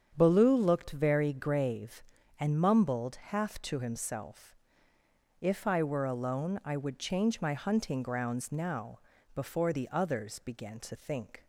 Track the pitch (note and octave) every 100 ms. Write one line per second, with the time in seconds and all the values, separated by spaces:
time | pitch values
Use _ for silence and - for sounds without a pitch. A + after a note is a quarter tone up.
0 | _ D3 E3 F3+ A#3+ C4 F#3 E3+ - C#3+
1 | D3+ D3 D3 C3+ D3 D3 C3 A2 G#2+ -
2 | - _ _ - D3+ D3+ F3+ A3+ D#3+ A#2+
3 | B2 - - G3+ G#3+ - - C#3+ A#2+ A#2
4 | - A2+ E2+ - - _ _ _ _ _
5 | _ _ _ _ F3 G3 G#3+ F3+ D3+ C#3+
6 | C3+ B2 B2+ C3 E3 G3 D3 C#3+ C#3 B2+
7 | - F#3 A3 A3 D#3+ C#3+ - A3 - C3+
8 | B2 B2 B2 A#2+ - D3+ F3 C3+ A2+ A#2+
9 | _ _ _ - C3 E3+ E3+ C#3+ B2 D3+
10 | F#3 A#2+ G#2 - - A2+ G#2+ A2+ - A#2+
11 | - C#3 G2+ -